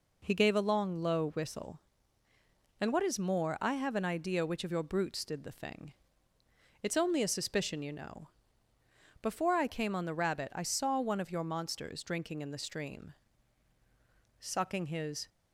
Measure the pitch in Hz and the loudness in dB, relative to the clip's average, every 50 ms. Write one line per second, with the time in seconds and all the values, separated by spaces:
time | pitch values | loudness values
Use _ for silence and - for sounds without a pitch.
0 | _ _ _ _ - - 196 180 208 214 196 208 196 208 214 208 202 190 180 165 | _ _ _ _ -2 -2 4 6 6 6 6 4 4 4 2 2 2 0 -2 0
1 | 165 170 165 165 160 151 156 156 160 - - - - - - - _ _ _ _ | 2 2 2 2 2 0 0 -2 -4 -4 -6 -8 -10 -10 -12 -14 _ _ _ _
2 | _ _ _ _ _ _ _ _ _ _ _ _ _ _ _ _ 202 220 254 349 | _ _ _ _ _ _ _ _ _ _ _ _ _ _ _ _ 0 2 4 4
3 | 381 381 240 208 185 180 190 180 160 156 156 - - 220 277 269 262 277 226 208 | 4 2 2 2 2 2 4 4 4 2 0 0 0 0 2 2 0 0 0 2
4 | 185 180 175 170 156 190 185 175 165 156 175 - - 170 170 165 160 151 - 190 | 2 2 0 0 0 0 2 2 2 2 0 -2 -2 -2 0 -2 0 2 2 2
5 | 196 - - - - - 156 139 - - - - - - - - - 151 - _ | 2 2 -2 -6 -4 -4 -6 -6 -6 -12 -10 -10 -10 -10 -10 -10 -14 -14 -16 _
6 | _ _ _ _ _ _ _ _ _ _ _ _ _ _ _ _ - 208 - 311 | _ _ _ _ _ _ _ _ _ _ _ _ _ _ _ _ -4 0 2 2
7 | 339 359 349 294 220 185 - - - - - 202 185 - 165 151 143 143 147 147 | 4 4 4 4 4 2 2 0 -2 0 0 0 0 0 -4 -4 -6 -6 -8 -8
8 | 135 - - - 160 - _ _ _ _ _ _ _ _ _ _ _ _ _ _ | -10 -12 -12 -14 -16 -18 _ _ _ _ _ _ _ _ _ _ _ _ _ _
9 | - - - - - 220 - - 320 349 359 339 294 240 - - 226 208 196 185 | -20 -20 -20 -4 -4 -4 -2 2 2 4 4 4 2 2 0 0 0 0 0 0
10 | 175 165 160 160 170 165 156 143 139 - - - 170 - - - 277 269 269 262 | 0 0 0 2 2 2 2 0 -2 -4 -4 -4 -2 -2 0 0 2 2 2 2
11 | 254 220 208 196 185 165 180 170 165 165 160 165 165 160 - - - - - 156 | 2 2 0 0 0 -2 -2 -2 -2 0 -2 -2 -2 -4 -6 -6 -8 -8 -8 -10
12 | - - 175 170 160 - 160 151 147 143 147 147 - - - 160 147 139 139 - | -4 -4 -4 -4 -2 -4 -6 -6 -6 -6 -6 -6 -8 -6 -6 -6 -6 -6 -8 -12
13 | - - 147 _ _ _ _ _ _ _ _ _ _ _ _ _ _ _ _ _ | -14 -16 -18 _ _ _ _ _ _ _ _ _ _ _ _ _ _ _ _ _
14 | _ _ _ _ _ _ _ _ - - - 196 185 185 - 190 175 147 165 165 | _ _ _ _ _ _ _ _ -10 -4 -2 -2 0 0 0 -2 -2 -2 -2 -4
15 | 156 151 147 - - - _ _ _ _ | -4 -4 -4 -6 -8 -10 _ _ _ _